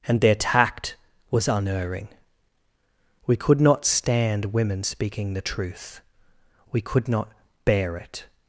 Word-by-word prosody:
And 120 -1 +2
their 110 -1 +7
tact 120 +2 +1 0.3
was - - +1
unerring. 95 -1 -3 1.2
We 125 - +4
could 145 +4 +3
not 145 -1 +5
stand 110 -4 +1
women 105 -4 -1
speaking 100 -1 -4
the 95 - -5
truth. 90 -4 -8 0.7
We 115 - -1
could 130 +4 -1
not 110 -2 -2 0.4
bear 95 -4 +1
it. 90 - -13
105 Hz, 125 wpm, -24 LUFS, 95-120 Hz, 1.2 s, their